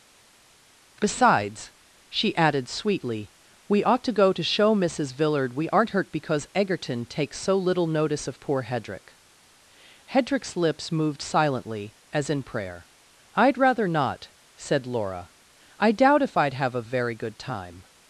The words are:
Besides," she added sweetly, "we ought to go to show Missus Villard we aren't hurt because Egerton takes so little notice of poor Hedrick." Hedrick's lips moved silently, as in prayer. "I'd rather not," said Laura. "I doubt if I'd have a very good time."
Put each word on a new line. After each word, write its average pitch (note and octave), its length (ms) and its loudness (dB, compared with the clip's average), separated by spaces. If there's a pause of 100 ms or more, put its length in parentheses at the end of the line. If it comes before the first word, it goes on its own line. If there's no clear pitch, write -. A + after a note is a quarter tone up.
(1000)
Besides," C#3 720 2 (380)
she - 260 0
added C#3+ 320 2
sweetly, A#2+ 640 -4 (380)
"we G#3 160 4
ought A#3+ 180 2
to C4 80 -2
go F#3+ 220 4
to F3 100 -4
show G#3+ 320 4
Missus D#3+ 380 -2
Villard C#3 400 0
we D3+ 160 -4
aren't G#3+ 220 2
hurt F#3 200 -2
because D3+ 420 -4
Egerton E3+ 520 -2
takes - 320 -6
so - 180 0
little F3+ 320 0
notice D3+ 400 -2
of C#3 140 -12
poor C3+ 240 -2
Hedrick." A2 520 -8 (920)
Hedrick's B3+ 500 -2
lips E3 340 0
moved D#3 300 -2
silently, A2+ 760 -2 (160)
as D3+ 200 -2
in C#3+ 100 0
prayer. F#2 460 -8 (480)
"I'd A#3+ 240 4
rather B3 280 2
not," C#3 420 -2 (260)
said C3+ 320 -2
Laura. F#2+ 420 -4 (480)
"I G#3+ 140 4
doubt C#4 300 4
if B3 160 -2
I'd C#3+ 160 2
have B2+ 220 -2
a B2 60 -2
very A#2+ 340 -2
good G#2+ 220 -10
time." F2+ 480 -12 (240)